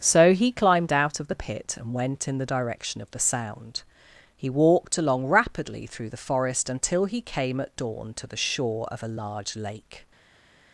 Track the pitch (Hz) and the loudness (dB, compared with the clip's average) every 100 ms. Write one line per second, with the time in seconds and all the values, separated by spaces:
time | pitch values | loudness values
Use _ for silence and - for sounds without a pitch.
0 | - 170 170 185 247 240 202 175 170 143 | 6 8 8 8 2 4 4 4 4 2
1 | 147 - 147 135 - 107 - - 117 123 | 2 -2 -8 -8 -6 -8 -8 -10 -6 -2
2 | 127 135 - 135 131 131 120 - - 110 | -2 -4 -4 -4 -2 -2 -2 -6 -8 -10
3 | - 127 - 123 110 - 113 - - _ | -12 -2 -2 0 -6 -10 -12 -12 -12 _
4 | - - _ _ 135 135 160 175 - - | -20 -20 _ _ -4 4 6 6 4 0
5 | 151 127 131 196 233 - 151 113 110 - | 2 0 4 4 4 -6 -8 -10 -12 -10
6 | 113 117 - 131 131 127 - 127 - 175 | -10 -10 -2 0 0 -2 -4 -2 0 0
7 | 196 233 - - 131 131 139 - 123 113 | 0 -4 -6 -4 -2 -2 -6 -6 -6 -6
8 | 110 - - 113 - - 120 110 117 113 | -10 -12 -10 -4 -4 0 -2 -2 -6 -8
9 | 113 113 104 104 101 110 104 107 _ - | -8 -6 -6 -8 -8 -8 -8 -10 _ -20
10 | - _ _ _ _ _ _ | -20 _ _ _ _ _ _